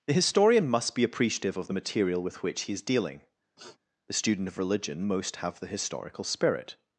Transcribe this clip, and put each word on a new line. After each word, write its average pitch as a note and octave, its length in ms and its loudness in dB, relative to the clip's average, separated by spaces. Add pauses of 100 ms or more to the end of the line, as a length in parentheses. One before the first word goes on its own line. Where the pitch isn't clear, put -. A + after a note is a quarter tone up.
The D3 60 2
historian G3+ 560 6
must A#2+ 280 0
be B2 80 4
appreciative A2 540 0
of F2+ 120 -6
the G2+ 60 -4
material F#2 500 0
with F2+ 220 -6
which E2+ 200 -4
he G#2 100 -6
is F#2 80 -8
dealing; F2+ 400 0 (840)
the - 60 -8
student G2 340 0
of F#2+ 100 -10
religion F#2+ 500 -2
most F#2+ 300 -2
have F2 220 -6
the F#2 80 -8
historical - 560 -8
spirit. - 520 -2 (240)